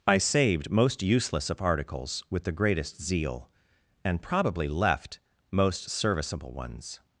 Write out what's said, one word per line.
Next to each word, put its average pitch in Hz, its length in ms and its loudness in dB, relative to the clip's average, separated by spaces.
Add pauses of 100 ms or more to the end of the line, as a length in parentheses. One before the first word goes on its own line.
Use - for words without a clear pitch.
I 98 100 6
saved 95 540 2
most 113 320 2
useless 95 460 2
of 85 120 -4
articles 73 680 -2
with 92 140 -2
the 87 60 0
greatest 85 480 0
zeal, 78 500 -2 (540)
and 90 180 0
probably 98 460 0
left 80 520 0 (320)
most 95 400 2
serviceable 76 640 -4
ones. 62 480 -12 (200)